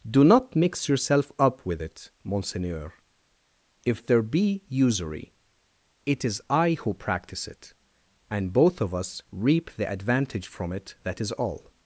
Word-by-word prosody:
"Do 135 +5 +7
not 250 - +7
mix 170 -1 +2
yourself 140 +1 +3
up 135 -1 +3
with 85 -3 -4
it, 80 0 -11
monseigneur; 90 -5 -5 0.9
if 120 -2 -1
there 120 -3 +4
be 195 - 0
usury, 110 - 0 0.8
it 140 -2 0
is 115 -2 -2
I 165 +1 +4
who 105 - -3
practice - - -5
it, - - -18 0.5
and 100 -3 -3
both 175 - +5
of 90 -1 -2
us 90 0 -5
reap 140 - +1
the 105 -2 -2
advantage 110 +1 -1
from 90 -1 -7
it 95 +1 -10
that - - -5
is - - -3
all." - - -5
120 Hz, 150 wpm, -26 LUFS, 95-145 Hz, 0.9 s, Do